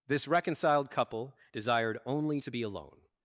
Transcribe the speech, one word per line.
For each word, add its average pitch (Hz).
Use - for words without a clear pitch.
This 139
reconciled 147
couple 123
desired 113
only 147
to 139
be 123
alone. 90